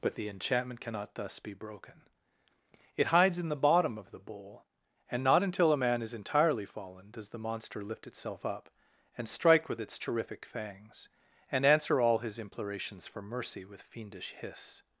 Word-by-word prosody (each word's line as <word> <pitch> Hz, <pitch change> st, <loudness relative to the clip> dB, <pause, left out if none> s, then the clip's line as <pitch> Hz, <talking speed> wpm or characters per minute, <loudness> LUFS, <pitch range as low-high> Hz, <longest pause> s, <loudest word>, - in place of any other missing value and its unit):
But -, -, -1 dB
the 105 Hz, -, -5 dB
enchantment 125 Hz, +4 st, -2 dB
cannot 105 Hz, -3 st, -7 dB
thus -, -, -2 dB
be 105 Hz, -, -11 dB
broken. 105 Hz, 0 st, -14 dB, 1.0 s
It -, -, +3 dB
hides 175 Hz, +1 st, +6 dB
in 170 Hz, -2 st, -3 dB
the 150 Hz, -, -1 dB
bottom 150 Hz, -3 st, +4 dB
of 105 Hz, -3 st, -14 dB
the -, -, -14 dB
bowl; 100 Hz, 0 st, -15 dB, 0.4 s
and 125 Hz, +1 st, -3 dB
not 135 Hz, +8 st, +6 dB
until 180 Hz, -4 st, +3 dB
a 150 Hz, -, +4 dB
man 120 Hz, -2 st, +1 dB
is 115 Hz, +1 st, -5 dB
entirely 145 Hz, +1 st, +2 dB
fallen 95 Hz, -1 st, -14 dB
does 110 Hz, -3 st, -9 dB
the 120 Hz, -, -10 dB
monster 110 Hz, -2 st, -5 dB
lift 110 Hz, +2 st, -9 dB
itself -, -, -5 dB
up, -, -, -6 dB, 0.4 s
and 115 Hz, -2 st, -2 dB
strike 165 Hz, -1 st, +6 dB
with -, -, -4 dB
its 110 Hz, -, -1 dB
terrific 115 Hz, -1 st, -4 dB
fangs, 105 Hz, 0 st, -8 dB, 0.4 s
and 135 Hz, +1 st, +3 dB
answer 150 Hz, -2 st, +6 dB
all 115 Hz, -1 st, +5 dB
his 115 Hz, -1 st, -5 dB
implorations 100 Hz, -2 st, -5 dB
for 105 Hz, -, -10 dB
mercy 110 Hz, -1 st, -2 dB
with 95 Hz, 0 st, -16 dB
fiendish 105 Hz, -5 st, -10 dB
hiss. -, -, -6 dB
115 Hz, 180 wpm, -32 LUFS, 105-135 Hz, 1.0 s, hides